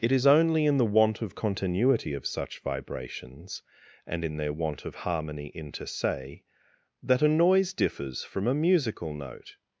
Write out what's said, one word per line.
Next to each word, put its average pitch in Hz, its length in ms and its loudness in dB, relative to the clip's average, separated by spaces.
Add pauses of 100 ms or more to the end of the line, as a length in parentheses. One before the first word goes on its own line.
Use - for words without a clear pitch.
It 117 100 2
is 131 140 2
only 156 400 4
in 147 120 4
the 127 80 4
want 110 360 4
of 107 140 -4
continuity 101 760 2
of 69 120 -4
such - 340 -6
vibrations, 67 1000 -8 (460)
and 85 180 -2
in 78 120 -2
their 76 140 0
want 78 320 -2
of 78 120 -8
harmony 78 580 -4
inter 76 320 -8
se, 71 580 -6 (600)
that 127 180 2
a 151 60 4
noise 180 440 2
differs 71 520 -2
from 98 240 -2
a 131 80 2
musical 147 580 0
note. 69 440 -10 (240)